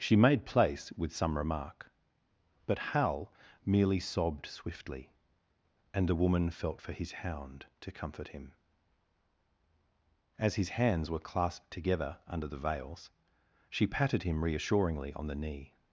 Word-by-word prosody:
She 110 Hz, -, +6 dB
made 125 Hz, +6 st, +8 dB
place, -, -, +3 dB
with 85 Hz, -1 st, -4 dB
some 80 Hz, -3 st, 0 dB
remark; 75 Hz, -1 st, -4 dB, 0.7 s
but -, -, -1 dB
Hal -, -, +1 dB, 0.3 s
merely 100 Hz, -1 st, +5 dB
sobbed 85 Hz, -5 st, -2 dB
swiftly, 65 Hz, -1 st, -10 dB, 0.8 s
and 95 Hz, -3 st, +2 dB
the 90 Hz, -, +4 dB
woman 85 Hz, 0 st, +4 dB
felt 85 Hz, -, -5 dB
for -, -, -8 dB
his -, -, -6 dB
hound 70 Hz, -6 st, -8 dB
to -, -, -9 dB
comfort -, -, -9 dB
him. 70 Hz, -2 st, -14 dB, 1.9 s
As 110 Hz, -2 st, +2 dB
his 95 Hz, -4 st, 0 dB
hands 95 Hz, -10 st, +2 dB
were 80 Hz, -, -1 dB
clasped 90 Hz, +1 st, -2 dB
together 90 Hz, -2 st, -1 dB
under 80 Hz, -3 st, -4 dB
the 70 Hz, -1 st, -9 dB
veils, 75 Hz, +2 st, -5 dB, 0.6 s
she 105 Hz, -, +3 dB
patted 135 Hz, -4 st, +1 dB
him 80 Hz, -2 st, 0 dB
reassuringly 80 Hz, -3 st, +1 dB
on 75 Hz, -, -6 dB
the 70 Hz, -, -4 dB
knee. 70 Hz, -2 st, -7 dB
85 Hz, 140 wpm, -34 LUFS, 75-95 Hz, 1.9 s, made